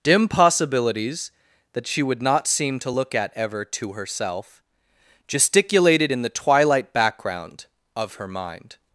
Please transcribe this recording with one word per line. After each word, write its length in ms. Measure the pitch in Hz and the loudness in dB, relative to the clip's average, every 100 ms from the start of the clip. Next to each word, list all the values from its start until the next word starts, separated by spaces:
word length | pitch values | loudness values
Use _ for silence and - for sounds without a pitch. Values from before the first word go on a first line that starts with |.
Dim 240 | - 190 220 | 4 2 2
possibilities 1040 | - 175 - 151 131 117 107 113 165 - _ _ _ _ | 4 4 4 -2 0 -2 -2 -6 -8 -14 _ _ _ _
that 140 | 123 - | -10 -6
she 140 | - | -4
would 200 | 135 120 | -2 -2
not 260 | 131 147 - | 0 0 0
seem 320 | - 143 131 | -2 -2 -6
to 120 | 131 | -4
look 240 | 127 131 | -4 -2
at 200 | 117 101 | -4 -4
ever 300 | - 110 104 | -6 -6 -6
to 280 | 104 - 107 | -10 -10 -10
herself 680 | 104 98 - 101 90 - _ _ _ _ _ _ _ - | -10 -10 -6 -6 -6 -12 _ _ _ _ _ _ _ -8
gesticulated 840 | 143 - 196 196 196 175 160 151 | -2 2 2 4 4 6 4 2
in 120 | 127 | -2
the 80 | 120 | -4
twilight 640 | - - 139 151 135 113 | -4 2 4 6 2 0
background 720 | 120 110 - 101 90 82 - - _ _ 113 | 0 0 0 -8 -8 -12 -18 -20 _ _ -10
of 200 | 104 - | -10 -10
her 120 | 98 | -10
mind. 480 | 95 90 82 - - _ | -8 -10 -14 -20 -20 _